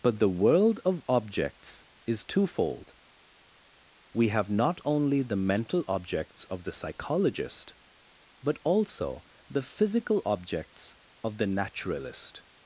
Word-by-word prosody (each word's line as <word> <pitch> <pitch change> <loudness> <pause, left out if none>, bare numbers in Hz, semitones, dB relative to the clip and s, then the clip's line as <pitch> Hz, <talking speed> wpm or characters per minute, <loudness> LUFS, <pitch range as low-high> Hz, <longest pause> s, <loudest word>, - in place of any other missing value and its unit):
But 120 -3 +3
the - - +6
world 180 - +6
of 180 -5 +1
objects 120 -6 0 0.2
is 110 -4 0
twofold; 195 -2 0 1.2
we 115 -1 +4
have 105 -2 +1
not 120 - +2
only 145 -2 +3
the 120 -6 -2
mental 105 - +1
objects 95 -2 -3
of 90 -1 -8
the - - -5
psychologist - - -1 0.7
but 150 +2 +1
also 200 +6 +1 0.3
the 140 - 0
physical 215 - +1
objects 90 -4 -3 0.3
of 110 -1 -4
the 110 - +1
naturalist. 100 0 -4
115 Hz, 120 wpm, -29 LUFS, -, 1.2 s, the